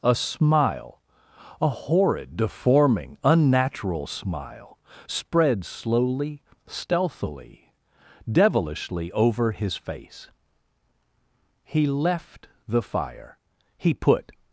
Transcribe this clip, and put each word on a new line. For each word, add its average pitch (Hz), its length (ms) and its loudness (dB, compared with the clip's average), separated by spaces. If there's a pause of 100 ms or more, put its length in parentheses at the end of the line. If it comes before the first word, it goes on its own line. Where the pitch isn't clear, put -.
A 123 120 4
smile 120 800 0 (640)
a 156 80 2
horrid, 120 680 0
deforming, 113 880 2
unnatural 127 840 2
smile 73 720 -10 (280)
spread 139 580 0
slowly, 127 760 -2 (260)
stealthily, 76 1040 -6 (580)
devilishly 92 800 0
over 113 400 2
his 101 240 -4
face. - 540 -12 (1400)
He 151 200 0
left 151 600 -4 (220)
the 117 120 2
fire; 62 580 -8 (380)
he 165 160 0
put - 380 0 (220)